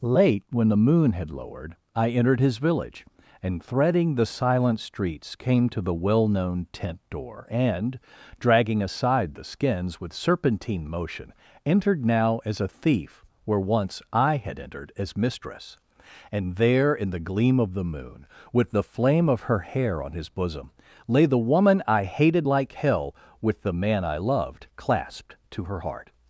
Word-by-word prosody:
Late, 125 - +4
when 115 -3 +2
the 105 - +3
moon 140 +5 +5
had 85 -6 -7
lowered, 75 +3 -13 0.2
I 115 0 +1
entered 125 +1 +3
his 130 -4 +3
village, 160 +5 -2 0.4
And 90 -3 -4
threading 165 +4 +2
the 115 -2 +3
silent 125 0 +1
streets 90 -11 -7
came 125 -1 +2
to - - -5
the 90 0 -2
well 105 +6 +2
known 90 -3 -1
tent - - -8
door, - - -11
And, 120 +1 -1 0.4
dragging 115 -2 +4
aside 105 - 0
the - - -15
skins, 90 -1 -3
with 85 -3 -10
serpentine 105 - -1
motion 85 0 -8 0.3
Entered 195 -2 +2
now 115 0 +2
as 105 -1 -4
a 100 - -1
thief 105 - -2 0.2
where 105 -2 0
once 100 -1 -1
I 155 -1 +3
had 100 -6 -9
entered - - -14
as 100 0 -7
mistress. 120 +3 -5 0.6
And 90 -3 -4
there 130 +6 +4
in 100 -8 -4
the 90 -1 -6
gleam 110 +10 +2
of 105 -6 0
the 100 -2 -4
moon, 70 -8 -10 0.3
with 120 -1 +2
the 100 -2 +1
flame 145 +7 +2
of 125 -5 +1
her 115 -5 +1
hair 90 - -3
on 70 +3 -10
his 85 -1 -9
bosom, 80 -7 -6 0.4
Lay 140 +8 +6
the 135 -5 +2
woman 180 - +5
I 110 -2 +2
hated 155 - +3
like 135 -1 +1
hell 70 0 -1 0.3
with 110 -1 -2
the 100 -3 -2
man 100 +1 0
I 75 -2 -3
loved - - -3
clasped - - -4
to - - -8
her - - -7
heart. - - -9
110 Hz, 170 wpm, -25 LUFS, 90-130 Hz, 0.6 s, Lay